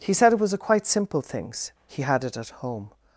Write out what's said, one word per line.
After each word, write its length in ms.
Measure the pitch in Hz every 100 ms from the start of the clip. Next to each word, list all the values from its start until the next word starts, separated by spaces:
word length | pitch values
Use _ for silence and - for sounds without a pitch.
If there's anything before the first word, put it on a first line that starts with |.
He 120 | -
said 200 | 196 233
it 60 | 220
was 160 | 208
a 40 | 196
quite 300 | - 214 -
simple 360 | 214 202 151
things 480 | - 117 90 - - _ _
he 160 | -
had 200 | 135 131
it 140 | 127 117
at 120 | 113
home. 420 | - 127 113 101 _ _